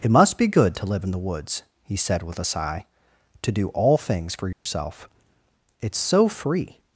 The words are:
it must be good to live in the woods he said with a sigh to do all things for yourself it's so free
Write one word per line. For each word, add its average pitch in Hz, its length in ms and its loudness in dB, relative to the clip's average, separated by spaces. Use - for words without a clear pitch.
it 107 100 2
must 165 260 6
be 233 100 2
good 127 300 4
to 101 100 -6
live 98 160 -4
in 95 80 -2
the 90 140 -6
woods 82 360 -6
he 101 120 -6
said 90 280 -2
with 85 160 -10
a 87 60 -6
sigh 78 420 -6
to - 80 -2
do 101 180 -2
all 139 300 2
things 87 340 -4
for - 160 -6
yourself - 580 -8
it's - 200 -6
so 208 280 4
free 165 540 -4